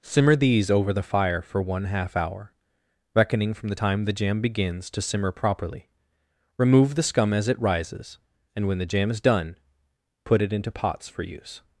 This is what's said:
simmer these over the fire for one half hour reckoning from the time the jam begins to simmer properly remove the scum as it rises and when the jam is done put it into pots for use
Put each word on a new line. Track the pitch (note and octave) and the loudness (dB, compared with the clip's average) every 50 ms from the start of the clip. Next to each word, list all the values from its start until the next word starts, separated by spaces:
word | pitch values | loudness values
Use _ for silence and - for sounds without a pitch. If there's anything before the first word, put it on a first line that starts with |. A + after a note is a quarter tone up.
| _ | _
simmer | - - C#3+ C#3 D3 D3+ | 0 2 4 4 4 4
these | C#3+ C#3+ C3 A#2+ A2 G2+ G2 | 4 4 4 4 4 4 4
over | G2+ G2+ G2 G2 G2 | 2 2 2 2 0
the | G2 F#2+ | -2 -2
fire | - - G2+ G2 F2+ F2 E2+ | 0 0 0 0 0 -2 -4
for | E2+ - - G2 | -6 -4 -4 -4
one | F#2+ F#2+ F#2 F#2 G2 | -2 -2 -4 -4 -4
half | F#2+ G2+ G2 F#2 F#2 - | -4 -4 -4 -4 -2 -4
hour | F#2 E2+ E2 F#2+ G2 G2+ - _ _ _ _ _ _ _ _ _ _ _ _ _ | -4 -4 -4 -6 -12 -16 -18 _ _ _ _ _ _ _ _ _ _ _ _ _
reckoning | A2 A2 - - A2 G#2 G#2+ G#2+ | 2 2 2 2 -2 -2 -2 -4
from | - - G#2 | -6 -6 -6
the | |
time | G2+ - A2 G2+ G2 G#2 G#2 | -4 -2 0 0 0 0 0
the | G#2 | -2
jam | G2+ - G#2 G2 G#2 A2 | -2 -2 -2 -2 0 0
begins | A2+ A#2+ A2 G#2+ F#2+ F2+ F2 F2+ F#2 - | -2 -2 -2 -2 -2 -2 -2 -6 -10 -8
to | - G#2 | -8 -8
simmer | - - - G2+ G2 F#2 | -6 -4 -4 -2 -2 -4
properly | - - - G#2+ G2 - F2 E2 - - _ _ _ _ _ _ _ _ _ _ _ _ _ _ _ | -4 -2 -2 -2 -2 -2 -6 -10 -10 -12 _ _ _ _ _ _ _ _ _ _ _ _ _ _ _
remove | - B2+ B2+ C3 C3+ C3+ C#3 C#3+ | 0 4 6 8 6 6 6 2
the | D#3+ | -2
scum | D#3+ - - B2 A2 G#2 | -4 0 0 2 2 2
as | G#2 G#2 G#2 A#2 | 0 0 0 -2
it | B2+ - | -2 0
rises | A2+ G2 F2+ E2 E2 - - - - - - _ _ _ _ _ _ _ _ | 0 0 0 0 -4 -6 -10 -14 -14 -16 -20 _ _ _ _ _ _ _ _
and | A2 G#2 | -4 -2
when | G2 F#2+ F#2 | -2 0 -2
the | F#2 | -2
jam | E2+ G2+ G2 G2 G#2+ | -2 0 0 0 0
is | A#2 A2 | -2 2
done | - B2+ A2+ F#2+ D#2+ D#2+ - _ _ _ _ _ _ _ _ _ _ _ _ _ _ | 2 2 2 2 -2 -6 -12 _ _ _ _ _ _ _ _ _ _ _ _ _ _
put | - A#2 G#2 | 2 2 2
it | G#2 G2 | 2 0
into | G#2+ G#2 G2+ A2 | -2 -4 -4 -6
pots | - - - G2 - - - - | -6 -2 -4 -4 -4 -4 -12 -12
for | - - | -10 -10
use | E2+ E2+ - - - - - - _ _ _ _ | -8 -8 -10 -14 -16 -18 -20 -20 _ _ _ _